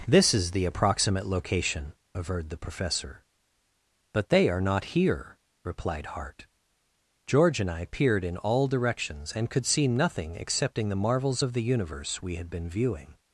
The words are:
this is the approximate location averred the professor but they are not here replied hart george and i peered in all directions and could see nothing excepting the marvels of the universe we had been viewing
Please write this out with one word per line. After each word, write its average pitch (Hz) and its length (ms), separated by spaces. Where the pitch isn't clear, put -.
this 185 260
is 87 180
the 92 140
approximate 98 600
location 90 680
averred 87 340
the 78 80
professor - 680
but 107 160
they 180 200
are 90 100
not 98 260
here - 520
replied 80 440
hart - 400
george 151 320
and 92 120
i 82 140
peered 107 400
in 87 100
all 120 320
directions 120 680
and 113 160
could 127 160
see 151 220
nothing 117 480
excepting - 540
the 98 60
marvels 127 480
of 123 120
the 123 80
universe 90 600
we 87 160
had 85 120
been 85 200
viewing 85 460